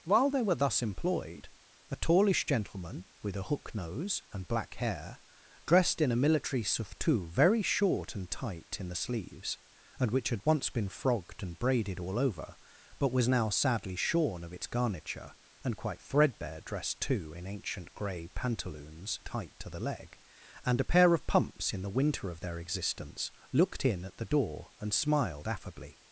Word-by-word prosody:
While 220 +11 +5
they 275 -2 +2
were 200 -6 +3
thus 140 -5 +3
employed, 105 -6 -3 0.4
a - - -2
tallish 190 +3 +4
gentleman 100 - -3 0.2
with 100 -1 -4
a 95 - -3
hook 145 +2 -4
nose 110 - -2
and 95 -3 -7
black - - -2
hair, - - -4 0.5
dressed 175 0 +6
in 145 -5 +4
a 120 +1 +2
military 145 -4 +3
surtout 105 - +1
very 190 - +6
short 195 - +1
and 95 -3 -6
tight 95 - -5
in 90 -3 -6
the 90 - -7
sleeves, 115 +2 -3 0.4
and 125 - +3
which 125 +2 +1
had 115 -5 -3
once 155 -3 +3
been 110 -6 -1
frogged 105 -2 -2
and 85 -3 -7
braided 115 -7 +1
all 95 +4 -3
over, 120 -10 -1 0.4
but 135 -3 +2
was 125 -1 +3
now 120 -4 +3
sadly 110 -5 +2
shorn 110 - +1
of 85 +1 -11
its 90 - -5
garniture 120 -9 -3 0.3
and - - -2
quite - - -5
threadbare 115 - +2
dressed - - -4
too 75 -1 -1
in 85 +1 -10
ancient 100 -3 -6
grey 90 -5 -5
pantaloons 85 -5 -5
tight - - -7
to - - -9
the - - -9
leg, - - -6 0.5
and 125 +1 +3
a - - -1
pair 180 0 +8
of 165 - +1
pumps - - +2
in 95 - -4
the 100 0 -6
winter 135 -7 +1
of 85 -1 -10
their 85 -1 -5
existence 85 +1 -3 0.2
looked 170 +2 +3
in 100 -9 +2
at 95 - -11
the 115 - -5
door 145 -6 -1
and 105 0 -3
smiled 125 - +2
affably. - - -7
115 Hz, 175 wpm, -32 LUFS, 90-145 Hz, 0.5 s, pair